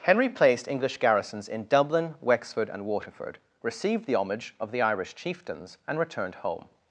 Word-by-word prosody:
Henry 245 +9 +6
placed 120 - +5
English 135 -2 -2
garrisons 105 -1 +2
in 110 -2 -7
Dublin, 155 +5 +3
Wexford, 120 -2 +1
and 100 +1 -9
Waterford, 105 -2 -6 0.2
received 220 +3 -2
the - - +2
homage 100 +4 -2
of 110 -1 -6
the 125 0 -1
Irish 110 -2 +1
chieftains, 170 - -9
and - - -2
returned 165 0 -3
home. - - -6
125 Hz, 165 wpm, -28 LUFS, 105-165 Hz, 0.2 s, Henry